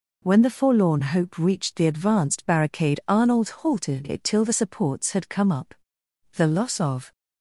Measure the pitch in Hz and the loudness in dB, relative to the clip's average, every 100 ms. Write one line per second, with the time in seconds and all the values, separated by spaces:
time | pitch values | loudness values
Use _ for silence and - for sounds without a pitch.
0 | _ _ 185 202 240 - 269 233 180 151 | _ _ 2 4 4 2 2 4 2 2
1 | 139 180 180 - 170 185 - - 160 151 | 0 -2 -2 -2 -2 -2 -6 0 0 0
2 | 196 220 143 - - 165 151 - 156 147 | 0 0 0 -4 0 0 0 0 -2 0
3 | - 208 240 240 220 - 320 240 - 135 | 0 2 4 2 -2 -4 -2 -2 -2 -6
4 | 143 - - 214 226 220 214 - 151 135 | -6 -6 -2 0 0 -2 -4 -2 -4 -2
5 | - 196 - - 202 139 - - _ _ | -4 -6 -4 0 0 0 -6 -20 _ _
6 | _ _ _ - 160 165 247 - 151 131 | _ _ _ 0 2 2 -2 -2 -2 -2
7 | - _ _ _ | -8 _ _ _